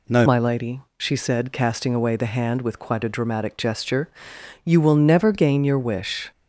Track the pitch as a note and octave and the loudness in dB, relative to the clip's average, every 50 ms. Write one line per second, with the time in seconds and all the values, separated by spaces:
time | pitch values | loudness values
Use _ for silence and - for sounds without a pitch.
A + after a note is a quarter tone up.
0 | _ - A#2 B2 A#2 A#2 B2 A#2+ A#2 A#2+ A#2+ A#2+ A#2+ A#2 B2 C3+ - _ _ _ | _ 0 2 4 6 6 4 4 2 0 -2 -2 -6 -8 -10 -12 -14 _ _ _
1 | - - C#3+ C3 - - B2+ A#2 A#2+ C3 - - B2+ A#2 A2+ - - C3 A#2+ A#2 | -4 -4 -4 -2 -2 -2 -2 -2 -2 -4 -4 -2 -2 -2 -2 -2 -4 -2 -2 0
2 | A#2 A#2 A2+ G#2+ B2+ A2 G2+ A#2+ A#2+ A#2 A#2+ B2+ A#2+ A#2 G#2 - - - A#2 A2 | 0 0 0 -2 -4 -4 -2 -2 -2 -2 -2 -2 -4 -4 -6 -6 -6 -6 -4 -4
3 | A#2 A2+ G#2 - A#2 A#2 A2+ A2 G#2+ G#2+ - - - A#2 G#2+ - - - C3 C3 | -4 -4 -4 -4 -4 -2 -2 -4 -4 -6 -6 -4 -4 -4 -4 -4 -6 -4 -4 -4
4 | D#3+ - _ - - - - - - - - _ _ E3+ E3 E3+ D3+ D#3 D3+ D3 | -4 -6 _ -20 -20 -20 -20 -20 -20 -20 -20 _ _ 2 2 4 4 4 4 6
5 | D3 D3+ E3 F3 G#3+ A3 G#3 - E3+ D3 C#3 C#3+ C#3+ C#3 C#3 C3+ B2 A#2+ G#2 F#2 | 6 6 4 4 4 2 2 2 2 2 2 2 2 0 0 0 -2 -2 -4 -4
6 | G2 - - - - - _ _ _ | -6 -8 -8 -10 -10 -14 _ _ _